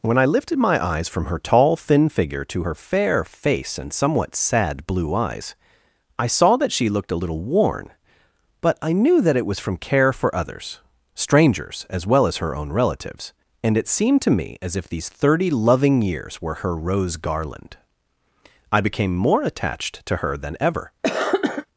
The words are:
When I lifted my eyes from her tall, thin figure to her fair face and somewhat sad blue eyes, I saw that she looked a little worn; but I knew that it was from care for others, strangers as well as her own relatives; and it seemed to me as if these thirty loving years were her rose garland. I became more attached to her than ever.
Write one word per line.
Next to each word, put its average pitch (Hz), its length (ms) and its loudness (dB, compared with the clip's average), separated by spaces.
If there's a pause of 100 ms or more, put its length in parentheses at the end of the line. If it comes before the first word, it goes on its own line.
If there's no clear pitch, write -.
When 113 140 2
I 131 80 6
lifted 240 320 0
my 208 260 2
eyes 82 240 -2
from 82 180 -4
her 82 120 -4
tall, 135 380 4
thin 151 340 2
figure 71 360 -2
to 90 180 -4
her 80 160 -2
fair 190 480 0
face - 560 -4
and - 120 -10
somewhat 143 440 -2
sad 80 500 -2
blue 87 260 0
eyes, 85 440 -4 (640)
I 120 80 -2
saw 196 280 4
that 285 140 -2
she 117 180 0
looked 101 220 -2
a 90 60 0
little 82 240 -4
worn; 110 500 -2 (720)
but - 200 2
I 160 120 -2
knew 285 280 4
that 160 160 4
it 123 80 0
was 95 140 -2
from - 180 -4
care 135 360 2
for - 200 -2
others, - 460 -8 (380)
strangers 143 720 2
as 90 160 -4
well 120 220 4
as 80 80 -4
her 78 180 -4
own 73 180 -6
relatives; - 600 -4 (320)
and 110 120 2
it 113 120 0
seemed 262 340 2
to 139 140 4
me 71 260 -6
as 90 140 -6
if 92 120 -6
these 82 200 -8
thirty 165 420 2
loving 131 500 4
years 90 400 -4
were 80 220 -6
her 87 140 -2
rose 87 400 -2
garland. 80 600 -8 (960)
I 107 100 4
became 98 360 -2
more 147 260 2
attached - 640 -6
to 92 120 -2
her 71 180 -4
than 73 240 -10
ever. - 320 -4 (840)